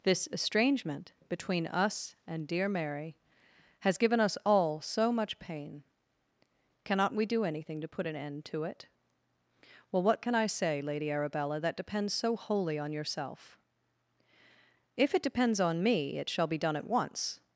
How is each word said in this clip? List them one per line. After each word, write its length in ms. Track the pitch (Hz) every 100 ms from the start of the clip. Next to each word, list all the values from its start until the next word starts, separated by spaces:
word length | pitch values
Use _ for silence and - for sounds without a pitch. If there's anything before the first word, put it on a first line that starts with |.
This 240 | 190 180 -
estrangement 800 | 185 - 208 254 269 160 143 180 _ _
between 380 | 175 - 175 165
us 480 | 175 208 - - -
and 220 | - 165 147
dear 200 | 170 202
Mary 480 | 190 151 147 160 - _ _ _ _ _ _
has 180 | 196 180
given 200 | 226 233
us 160 | 208 -
all 360 | 202 208 165 156
so 300 | - - 226
much 260 | 233 214 -
pain. 460 | - 156 147 147 - _ _ _ _ _ _ _ _ _
Cannot 300 | - 196 196
we 120 | 214 214
do 160 | 233
anything 360 | 196 156 156 156
to 60 | 160
put 200 | - 170
an 80 |
end 280 | 151 143 143
to 180 | - 160
it?" 240 | 160 - - _ _ _ _ _ _ _ - - _
"Well, 100 | 185
what 180 | 185 -
can 140 | 240
I 140 | 233 220
say, 340 | - 165 147
Lady 300 | 143 147 151
Arabella? 480 | 147 147 151 143 151
That 180 | 160 -
depends 380 | - 208 202
so 200 | - 233
wholly 440 | 233 - 208 170 151
on 120 | 147
yourself." 680 | 151 151 - 131 - - - _ _ _ _ _ _ _ _ - _ _ _ _ -
"If 160 | 277
it 80 | 359
depends 380 | 269 - 247 202
on 240 | 175 165
me, 340 | 208 202 139 147
it 120 | -
shall 180 | - 160
be 100 | 160
done 180 | 165
at 120 | 151 -
once." 520 | 226 151 - - - _